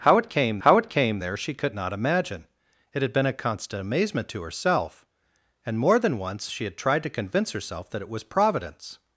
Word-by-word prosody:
How - - +8
it - - 0
came 115 -8 +1
how - - +9
it 230 0 +1
came 115 -8 +2
there 90 +2 -4
she 145 +9 -5
could 145 +1 -2
not 95 -2 -5
imagine. 105 - -1 0.5
It 140 -1 -2
had 130 - 0
been 135 0 +3
a - - +1
constant 110 -4 -5
amazement 170 - -1
to - - -7
herself, 85 +1 -1 0.6
and 110 -1 -4
more 200 - +5
than 160 - +1
once 95 +2 -6
she - - -5
had 100 -5 -7
tried 145 +4 +1
to 155 - -4
convince 120 - -2
herself - - -8
that 110 - -6
it 100 - -11
was 110 -1 -7
Providence. 205 - 0
115 Hz, 215 wpm, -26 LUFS, 100-150 Hz, 0.6 s, how